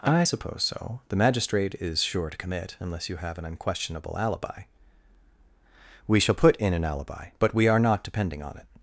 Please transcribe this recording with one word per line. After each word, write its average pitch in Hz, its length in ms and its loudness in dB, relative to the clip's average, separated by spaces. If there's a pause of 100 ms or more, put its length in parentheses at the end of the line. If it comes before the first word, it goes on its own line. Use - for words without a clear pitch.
"I 165 200 4
suppose - 420 -2
so. - 460 -6
The - 80 0
magistrate 107 580 2
is 82 260 -2
sure 85 280 -2
to - 80 -10
commit 90 420 -6
unless 85 300 -6
you 90 80 -6
have 85 200 -8
an 85 80 -10
unquestionable 82 720 -6
alibi." - 460 -4 (1400)
"We 107 140 6
shall - 140 4
put - 200 8
in 98 180 0
an 82 120 0
alibi, 71 460 -8 (100)
but 110 120 4
we 110 140 4
are 110 140 6
not 113 240 2
depending 82 360 -4
on 73 160 -10
it." - 100 -18 (160)